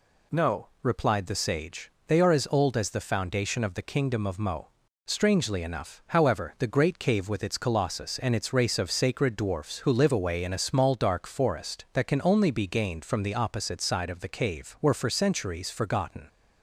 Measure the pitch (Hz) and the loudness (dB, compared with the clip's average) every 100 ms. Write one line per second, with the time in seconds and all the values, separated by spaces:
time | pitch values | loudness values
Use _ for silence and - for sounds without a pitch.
0 | _ _ _ 156 151 104 - _ 131 110 | _ _ _ 0 2 0 -8 _ -2 0
1 | 127 104 92 101 - 82 80 - - _ | 2 0 0 -4 -2 -2 -4 -14 -18 _
2 | - 160 180 151 - 143 143 120 101 - | 0 4 6 4 2 2 2 2 -2 -4
3 | - 101 90 101 101 - 107 90 - 147 | -2 -2 0 -2 -2 -2 -2 -4 -4 -2
4 | 139 120 101 90 104 82 - _ _ _ | 0 0 -2 -2 -4 -4 -8 _ _ _
5 | - - 208 196 110 95 82 80 - - | -8 0 4 4 2 -4 -4 -8 -10 -18
6 | _ 170 147 104 78 - 117 139 160 - | _ 4 4 2 -4 -4 -2 2 2 2
7 | - 107 95 104 101 - 131 110 90 - | 0 0 0 -4 -4 -2 0 0 0 -4
8 | - - 127 113 - 131 120 - 92 - | -8 -4 0 0 0 0 2 0 -2 0
9 | 131 - - 104 101 82 - - - 117 | 0 2 -2 0 -2 -2 -6 -4 2 4
10 | 147 117 90 87 90 92 - 135 131 131 | 4 4 0 -2 -2 -2 0 4 4 4
11 | 107 90 - - 127 78 - - - 139 | 2 0 -4 0 0 0 -8 -12 -4 -4
12 | - 143 175 214 196 113 98 117 104 80 | 0 2 4 4 4 2 -2 -2 -2 -6
13 | - 113 101 113 113 104 - 87 - 95 | -4 -2 -2 -2 -2 -4 -6 -4 -2 -2
14 | 87 87 - - 117 78 - - 151 123 | -4 -8 -10 -4 -4 -4 -12 0 0 2
15 | 123 - 202 - 101 85 90 - 107 110 | 0 0 0 0 -4 -6 -8 -6 -2 -2
16 | 85 - 73 _ _ _ | -4 -10 -18 _ _ _